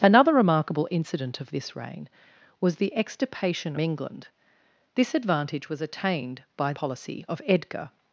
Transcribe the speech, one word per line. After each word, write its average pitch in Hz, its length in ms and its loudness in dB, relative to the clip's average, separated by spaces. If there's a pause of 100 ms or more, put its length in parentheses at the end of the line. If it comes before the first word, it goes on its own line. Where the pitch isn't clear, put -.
Another 247 300 8
remarkable 160 560 4
incident 151 500 -4
of 135 120 -10
this 139 240 -8
reign 135 340 -12 (500)
was 175 180 2
the 196 180 -2
extirpation 185 840 -4
England. 151 480 -4 (640)
This 254 220 0
advantage 156 520 -2
was 151 140 -6
attained 147 600 -4 (120)
by 143 180 -2
policy - 560 -8
of 165 180 -8
Edgar. 175 440 -2 (220)